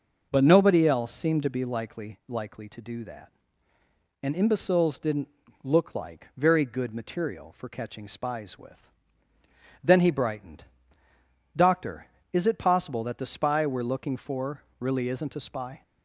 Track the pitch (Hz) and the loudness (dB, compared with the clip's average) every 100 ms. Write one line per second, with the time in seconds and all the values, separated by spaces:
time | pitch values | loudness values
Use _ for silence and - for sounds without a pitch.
0 | _ _ _ 135 139 190 196 175 160 127 | _ _ _ 4 8 8 8 6 4 2
1 | 117 - 165 156 143 127 127 120 113 - | -2 -4 -2 0 0 -4 -4 -4 -4 -10
2 | 107 101 - 120 107 - 107 - 110 117 | -12 -14 -8 -6 -6 -12 -14 -14 -10 -10
3 | 104 71 - _ _ _ _ _ _ _ | -10 -14 -20 _ _ _ _ _ _ _
4 | _ _ 139 156 214 220 - 175 165 - | _ _ -4 0 0 0 0 2 2 0
5 | 156 147 139 _ _ _ 131 160 - - | -2 -2 -4 _ _ _ 2 2 2 -10
6 | 82 82 - - 151 165 131 127 123 113 | -10 -16 -20 0 2 4 0 -4 -4 -6
7 | - - 160 82 78 _ 127 - 113 - | -8 -6 -6 -8 -14 _ -14 -10 -10 -12
8 | 104 - 123 120 101 - 87 - _ _ | -16 -8 -6 -6 -10 -18 -20 -20 _ _
9 | _ _ _ _ _ _ - - 135 180 | _ _ _ _ _ _ -20 -4 4 6
10 | 180 139 120 107 85 76 - _ _ _ | 6 2 -2 -4 -14 -20 -20 _ _ _
11 | _ _ _ _ _ 151 180 175 117 78 | _ _ _ _ _ 2 2 2 -6 -12
12 | - _ _ 175 190 - 180 180 170 123 | -20 _ _ 0 0 0 2 2 0 -6
13 | 113 117 131 - 147 151 151 127 120 131 | -6 -8 -8 -2 0 0 0 -2 -4 -4
14 | 151 127 - 131 131 143 _ _ 127 131 | -4 -6 -6 -6 -6 -8 _ _ -2 -2
15 | 123 131 151 147 - 135 127 151 _ _ | -2 -4 -6 -8 -10 -10 -10 -12 _ _